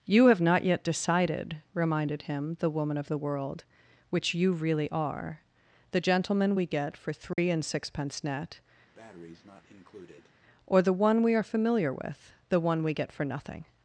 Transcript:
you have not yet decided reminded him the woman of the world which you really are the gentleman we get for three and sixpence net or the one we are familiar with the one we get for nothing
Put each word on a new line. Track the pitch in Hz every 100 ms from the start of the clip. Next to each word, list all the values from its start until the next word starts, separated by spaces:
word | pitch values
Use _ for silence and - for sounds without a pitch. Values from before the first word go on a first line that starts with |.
| -
you | 208 254
have | 202
not | 165 180
yet | 185 175
decided | - 160 - 175 175 151 - 156 _
reminded | 175 165 156 147 147
him | - 143 147 165
the | 170
woman | 156 151 147
of | 143
the | 151
world | 147 143 139 160 - _ _ _ _
which | 175 -
you | 170 185
really | 170 160 156 151
are | 160 151 - 160 156 _ _ _ _ _
the | 185
gentleman | 175 185 - 202 196
we | 196 175
get | 147 147
for | - -
three | 156 - 175 175
and | 165
sixpence | 151 151 - - 143 -
net | 151 139 165 - _ _ _ 107 113 92 85 85 101 98 _ 101 87 107 87 78 _ _ _ _ -
or | 190
the | 185
one | 185 214 220
we | 226
are | 226
familiar | - 226 226 233 151
with | - - - - _ _
the | 180
one | 165 160
we | 156
get | 147 139
for | -
nothing | 143 143 - - 160 _